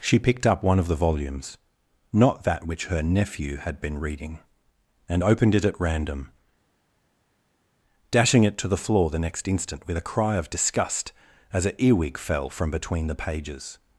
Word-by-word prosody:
She 120 - +5
picked 125 +1 +2
up 115 - +3
one 95 0 +4
of 90 - 0
the 85 - 0
volumes 70 -5 -3 0.5
not - - +4
that - - -2
which 85 0 -5
her 85 -4 -2
nephew 80 -4 -1
had - - -8
been 75 0 -6
reading 75 +1 -8 0.7
and 85 +1 0
opened 110 +2 +4
it 105 0 +3
at 105 - 0
random, 75 -5 -3 1.8
dashing 120 -1 +7
it 105 - 0
to - - -3
the 100 - +1
floor 95 -8 +2
the 80 - -4
next 85 +3 -4
instant 95 -1 -3
with 85 - -4
a 85 - -7
cry 110 -1 +1
of 80 -5 -4
disgust - - 0 0.4
as - - 0
a - - -3
earwig 95 - +4
fell - - -3
from 80 - -4
between 80 0 -4
the 80 - -4
pages. 75 -2 -8
85 Hz, 175 wpm, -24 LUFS, 75-105 Hz, 1.8 s, dashing